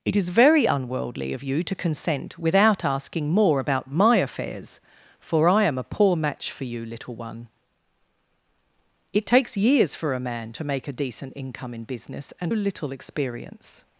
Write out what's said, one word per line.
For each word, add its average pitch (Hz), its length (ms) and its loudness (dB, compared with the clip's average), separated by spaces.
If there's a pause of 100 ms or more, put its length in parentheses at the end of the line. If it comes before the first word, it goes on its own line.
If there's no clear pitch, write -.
It 196 120 0
is 185 140 2
very 254 360 6
unworldly 127 640 -2
of 131 120 -6
you 139 180 0
to 185 140 -2
consent - 640 -4
without 190 440 4
asking 147 460 -2
more 170 300 4
about 131 320 -2
my 208 260 4
affairs, 123 640 -6 (380)
for 160 280 2
I 202 180 6
am 135 120 2
a 127 60 -4
poor 190 320 2
match 156 360 -4
for - 120 -10
you, 117 200 -6
little 113 320 -10
one. 113 340 -10 (1600)
It 208 140 0
takes 247 300 4
years 220 360 4
for 143 220 -2
a 127 40 -2
man 117 340 -6
to 151 120 -8
make 139 240 -4
a 143 40 -6
decent 131 440 -6
income 131 380 -8
in 113 100 -8
business, 135 560 -8
and 175 140 -2
little 196 440 -2
experience. - 920 -8 (140)